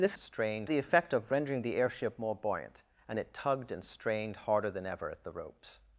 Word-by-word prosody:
This 195 +1 +5
strained 110 +3 -2
the 150 - +4
effect 170 +5 +5
of 115 +2 +2
rendering 140 -3 +2
the 120 - -1
airship 125 -1 +1
more 110 -2 -1
buoyant, 95 - -3 0.3
and - - -1
it - - -7
tugged 135 -3 0
and 90 - -7
strained 110 -1 -2
harder 105 0 +3
than 95 -1 -6
ever 95 -2 -4
at - - -13
the - - -7
ropes. - - -12
115 Hz, 210 wpm, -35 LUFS, 105-140 Hz, 0.3 s, This